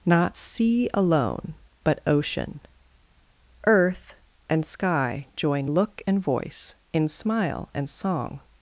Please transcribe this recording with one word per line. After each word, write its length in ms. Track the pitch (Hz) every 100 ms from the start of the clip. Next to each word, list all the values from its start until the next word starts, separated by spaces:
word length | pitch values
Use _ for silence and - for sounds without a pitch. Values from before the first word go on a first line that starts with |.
Not 300 | - 170 -
sea 540 | - - - 226 240 247
alone, 600 | 202 185 160 110 58 - - - _
But 180 | - - -
ocean, 540 | 147 147 - - 147 - _ _ _ _ _ _ _ _ _ -
earth, 480 | 208 180 185 - - _ _ -
and 160 | 160
sky 600 | 160 - 190 160 127 135 139
join 320 | - 156 143
look 360 | 139 156 202 - -
and 140 | 196
voice 560 | 185 127 - - - - _
In 140 | 160 156
smile 640 | - 214 226 170 - -
and 160 | - 139
song. 500 | - 196 165 - 139 _ _